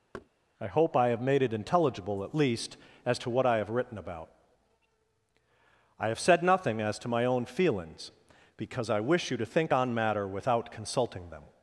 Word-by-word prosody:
I - - -6
hope 160 +1 +2
I 120 - +5
have 120 -1 0
made 135 +2 +2
it 130 -3 +1
intelligible, 105 - 0
at 100 - -13
least, 135 -7 0 0.3
as 125 -1 0
to 120 0 -5
what 130 +2 +2
I 120 -2 +4
have 105 0 -3
written 120 -2 -3
about. 85 -4 -12 1.7
I 110 - -2
have 115 - -3
said 175 -2 +6
nothing 180 -12 +3
as 105 0 -2
to 125 - -9
my 120 0 +1
own 125 -1 +1
feelings, 105 - -2 0.5
because - - -7
I 105 - +1
wish 170 +9 +1
you 130 - -1
to 115 -2 -4
think 160 +4 +1
on 125 -4 +2
matter 105 -3 0
without 115 +4 -1
consulting 110 -5 -4
them. 75 -2 -17
120 Hz, 185 wpm, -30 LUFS, 105-130 Hz, 1.7 s, said